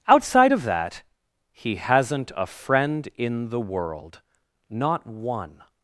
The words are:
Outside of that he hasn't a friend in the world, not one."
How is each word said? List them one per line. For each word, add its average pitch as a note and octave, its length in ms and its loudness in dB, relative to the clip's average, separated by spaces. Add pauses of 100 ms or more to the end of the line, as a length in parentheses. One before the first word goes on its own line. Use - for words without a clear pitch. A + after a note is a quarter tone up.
Outside C4 460 6
of G#3 120 0
that E2+ 400 -4 (480)
he A2 240 -6
hasn't C3 600 0
a F#2 100 -2
friend C#3+ 720 -2
in A#2+ 340 -4
the A#2+ 100 -4
world, E2+ 600 -8 (480)
not C#3+ 360 -4
one." A2 580 -10 (200)